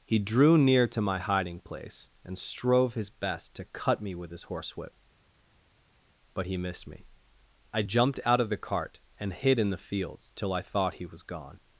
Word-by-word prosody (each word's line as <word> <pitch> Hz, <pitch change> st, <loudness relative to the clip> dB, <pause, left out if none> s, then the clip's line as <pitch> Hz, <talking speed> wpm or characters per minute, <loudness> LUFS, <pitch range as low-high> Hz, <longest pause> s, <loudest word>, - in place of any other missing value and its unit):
He 110 Hz, -, +2 dB
drew 130 Hz, +11 st, +6 dB
near 130 Hz, -4 st, +7 dB
to 115 Hz, -, -3 dB
my 95 Hz, -2 st, 0 dB
hiding 90 Hz, -3 st, -1 dB
place -, -, -11 dB
and 95 Hz, +1 st, -9 dB
strove 125 Hz, +5 st, +2 dB
his 110 Hz, -3 st, -4 dB
best -, -, -6 dB
to -, -, -9 dB
cut -, -, -1 dB
me 100 Hz, -3 st, -6 dB
with 85 Hz, -1 st, -10 dB
his 85 Hz, -, -8 dB
horsewhip, -, -, -8 dB, 1.4 s
but 95 Hz, -2 st, -3 dB
he 95 Hz, 0 st, -3 dB
missed 90 Hz, 0 st, -6 dB
me. -, -, -16 dB, 0.7 s
I 110 Hz, -, +1 dB
jumped 120 Hz, +6 st, +2 dB
out 120 Hz, +1 st, +5 dB
of 115 Hz, -3 st, +1 dB
the 105 Hz, -, -1 dB
cart -, -, -5 dB, 0.2 s
and 100 Hz, -2 st, -4 dB
hid 135 Hz, +5 st, +3 dB
in 105 Hz, -2 st, +2 dB
the 95 Hz, -, -3 dB
fields 95 Hz, -2 st, -6 dB
till 95 Hz, -, -3 dB
I 90 Hz, -1 st, -1 dB
thought 95 Hz, -2 st, -1 dB
he 90 Hz, -, -9 dB
was -, -, -14 dB
gone. -, -, -12 dB
100 Hz, 195 wpm, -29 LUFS, 95-120 Hz, 1.4 s, near